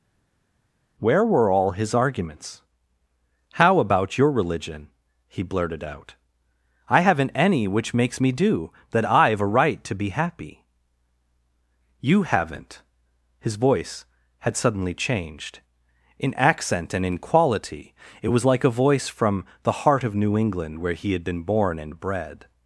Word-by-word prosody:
Where -, -, +3 dB
were 205 Hz, -, +3 dB
all 95 Hz, 0 st, +2 dB
his 110 Hz, +4 st, -5 dB
arguments? 120 Hz, -, -3 dB, 0.9 s
"How -, -, +6 dB
about 95 Hz, +3 st, +1 dB
your 145 Hz, +3 st, +5 dB
religion?" 85 Hz, -, -5 dB, 0.4 s
he 100 Hz, -, -7 dB
blurted 85 Hz, -3 st, -5 dB
out. -, -, -14 dB, 0.7 s
"I 165 Hz, -, +6 dB
haven't 170 Hz, -8 st, +3 dB
any 165 Hz, -, +2 dB
which 110 Hz, +4 st, -2 dB
makes 120 Hz, +1 st, 0 dB
me 130 Hz, 0 st, +3 dB
do 190 Hz, +11 st, 0 dB, 0.2 s
that 115 Hz, 0 st, +1 dB
I've 110 Hz, -2 st, +4 dB
a 100 Hz, -, +1 dB
right 120 Hz, +6 st, +2 dB
to -, -, -6 dB
be 100 Hz, +1 st, -5 dB
happy!" 150 Hz, -, -6 dB, 1.4 s
"You 190 Hz, +9 st, +3 dB
haven't!" -, -, -4 dB, 0.6 s
His 110 Hz, -, -5 dB
voice 130 Hz, +5 st, 0 dB, 0.4 s
had -, -, -3 dB
suddenly 95 Hz, -3 st, -1 dB
changed. 85 Hz, -, -5 dB, 0.6 s
In -, -, -3 dB
accent 85 Hz, -2 st, +1 dB
and 95 Hz, -2 st, -2 dB
in 90 Hz, -1 st, -3 dB
quality 165 Hz, -, 0 dB, 0.3 s
it 110 Hz, -, -4 dB
was 120 Hz, +1 st, +2 dB
like 130 Hz, +1 st, +3 dB
a 125 Hz, -3 st, +2 dB
voice 140 Hz, -1 st, +3 dB
from 100 Hz, -5 st, -2 dB, 0.2 s
the 115 Hz, +6 st, 0 dB
heart 135 Hz, -3 st, +4 dB
of 115 Hz, -4 st, -3 dB
New 105 Hz, 0 st, 0 dB
England 90 Hz, -8 st, -3 dB
where 85 Hz, -2 st, -4 dB
he 100 Hz, 0 st, -2 dB
had 85 Hz, -2 st, -5 dB
been 85 Hz, -2 st, -5 dB
born 100 Hz, -2 st, 0 dB
and 75 Hz, -1 st, -13 dB
bred. -, -, -8 dB
105 Hz, 150 wpm, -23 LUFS, 90-130 Hz, 1.4 s, How